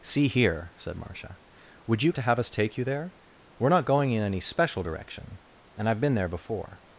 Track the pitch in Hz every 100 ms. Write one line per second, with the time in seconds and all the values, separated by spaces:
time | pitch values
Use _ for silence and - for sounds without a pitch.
0 | - 143 139 127 110 80 82 - 80 85
1 | 80 - - - - - - - - 113
2 | 147 175 120 120 117 - 107 - 123 139
3 | 175 - - - - - 127 175 139 143
4 | 139 113 104 95 - - 165 - 85 80
5 | - - - 95 - - - - 107 110
6 | 143 117 90 87 - 107 - 92 -